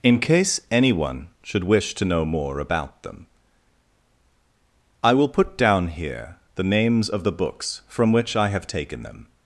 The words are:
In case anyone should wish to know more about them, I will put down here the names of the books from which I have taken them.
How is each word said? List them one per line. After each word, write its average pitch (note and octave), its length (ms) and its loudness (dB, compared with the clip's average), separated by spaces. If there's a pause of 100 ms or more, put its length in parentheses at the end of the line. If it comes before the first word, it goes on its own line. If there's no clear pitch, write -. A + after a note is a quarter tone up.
In A#2+ 160 6
case F3 400 0 (120)
anyone E2 580 0 (140)
should G2 200 -4
wish G2 300 2
to - 120 -4
know E2+ 200 0
more D2 320 -4
about D2 460 -6
them, F#2 240 -16 (1800)
I A#2+ 100 6
will C#3 160 4
put - 300 -2
down G2 300 4
here D2 480 -10 (180)
the F#2 80 -2
names A2 440 2
of G#2 160 -4
the G2 80 0
books - 560 -6
from A2+ 240 0
which A#2 240 0
I G#2 140 2
have G2 160 -4
taken C#2 380 -8
them. A1 240 -18 (180)